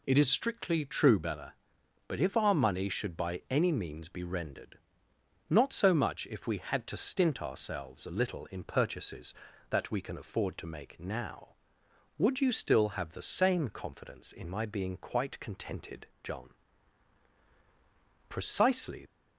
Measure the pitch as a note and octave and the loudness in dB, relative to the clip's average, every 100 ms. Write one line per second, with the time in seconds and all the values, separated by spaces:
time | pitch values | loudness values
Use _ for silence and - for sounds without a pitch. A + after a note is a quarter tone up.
0 | - C3+ C#3+ - A#3 - - E3 C#3+ - | 4 4 6 4 0 -6 -2 -2 0 6
1 | C#3 G2+ E2 D2+ C#2 - _ _ _ _ | 6 6 2 -4 -8 -16 _ _ _ _
2 | _ F#2+ F3 A#3 G#3+ F3 A2 F#2 G2 - | _ 0 2 4 4 4 4 2 -2 -2
3 | G2 E2 F2 F2 _ C3+ F3+ C#3 E2+ D2+ | -4 -2 -2 -2 _ 2 2 0 -2 -6
4 | D#2+ F2+ F2 F2+ D#2+ - B1 - _ _ | -8 -6 -4 -4 -4 -10 -16 -20 _ _
5 | _ _ _ _ _ F3 C4+ - G3 E3 | _ _ _ _ _ 2 4 4 4 6
6 | G#2 - - - - - - C3+ - G2+ | 2 -2 -8 -6 -4 -4 -2 -4 -2 -2
7 | - - F3 - D2 C2 - D2+ C2+ C2 | 0 2 2 2 -6 -4 -4 -4 -8 -8
8 | E2+ F2+ B2 D2 D2 F#2+ - C3+ A2+ F2 | -6 -2 -2 -2 -8 -10 -2 0 0 -2
9 | - B1+ - - - - _ G#2 - G#2 | -8 -6 -8 -8 -20 -20 _ -2 0 -4
10 | - E2 - B2 G2 E2+ E2 D#2 C#2+ - | -4 -8 -4 0 0 -2 -8 -10 -12 -10
11 | F2+ A2 G2+ - - _ _ _ _ _ | -6 -4 -6 -10 -18 _ _ _ _ _
12 | _ - G3 C4 C4 - - A#2+ G#2 G2+ | _ 0 0 2 0 0 4 4 4 -2
13 | E2+ - - - F#3 F3+ C3 - D#2+ C#2 | -6 -6 -4 2 4 4 0 -4 -8 -8
14 | - C2 - G2+ E2+ F#2+ A2+ G2+ F#2 F#2 | -14 -12 -12 -8 -6 -4 -2 -2 -2 -4
15 | - B2 C3+ - - G2 - - - - | -2 -2 -2 -6 -8 -8 -8 -8 -8 -12
16 | - _ - C#2 B1+ _ _ _ _ _ | -14 _ -8 -8 -8 _ _ _ _ _
17 | _ _ _ _ _ _ _ _ _ _ | _ _ _ _ _ _ _ _ _ _
18 | _ _ _ - - - A#3 - - C2+ | _ _ _ -2 0 4 4 4 -4 -8
19 | C#2 _ _ | -14 _ _